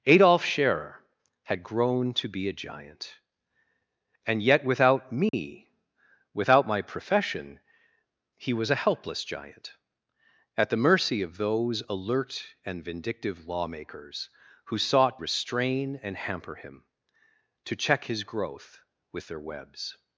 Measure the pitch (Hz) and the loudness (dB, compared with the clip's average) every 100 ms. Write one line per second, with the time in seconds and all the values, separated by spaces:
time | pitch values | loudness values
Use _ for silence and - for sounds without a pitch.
0 | - 170 185 175 - - 135 80 73 - | 8 10 10 6 2 2 2 2 -4 -16
1 | _ _ _ _ - 95 95 107 123 127 | _ _ _ _ -6 -6 -2 0 2 2
2 | 123 120 110 95 95 90 78 76 73 76 | 0 -2 -4 -4 -4 -4 -12 -12 -16 -16
3 | - - _ _ _ _ _ _ _ _ | -16 -16 _ _ _ _ _ _ _ _
4 | _ _ - 110 107 143 131 127 131 131 | _ _ -4 0 4 4 4 4 6 6
5 | - 120 208 107 73 71 _ _ _ _ | 0 -2 0 -2 -6 -14 _ _ _ _
6 | _ _ _ 104 101 131 110 104 - 85 | _ _ _ -2 6 6 6 -2 -2 -10
7 | - 202 - 82 71 67 _ _ _ _ | 0 0 0 -8 -10 -18 _ _ _ _
8 | _ _ _ _ - 117 113 143 - 175 | _ _ _ _ -4 -2 0 0 0 0
9 | - - - 71 71 - - - _ _ | -6 -8 -8 -10 -12 -18 -20 -20 _ _
10 | _ _ _ _ _ - 107 113 135 185 | _ _ _ _ _ -2 0 4 6 4
11 | - 110 87 90 104 110 120 110 - 98 | 2 -2 -4 -2 0 0 0 -4 -6 -6
12 | 95 131 131 - - _ 101 87 85 85 | -2 -2 -2 -10 -14 _ -10 -8 -8 -6
13 | 113 110 110 85 80 87 85 80 76 76 | -6 -6 -6 -6 -6 -4 -4 -6 -12 -16
14 | 73 - - _ - - - 107 - 135 | -14 -14 -14 _ -20 -20 -8 -4 2 4
15 | 131 117 82 - - 123 127 131 135 135 | 4 0 -6 -6 -4 -2 -2 -2 -4 -8
16 | 101 92 - 90 - 78 69 67 _ _ | -10 -8 -6 -8 -8 -14 -16 -20 _ _
17 | _ _ _ _ _ _ - 117 - 139 | _ _ _ _ _ _ -8 -4 0 0
18 | - 110 104 110 87 71 - - _ _ | 0 -8 -6 -6 -6 -8 -18 -20 _ _
19 | _ 87 - 80 76 73 67 - - - | _ -14 -10 -10 -8 -12 -14 -12 -12 -14
20 | _ | _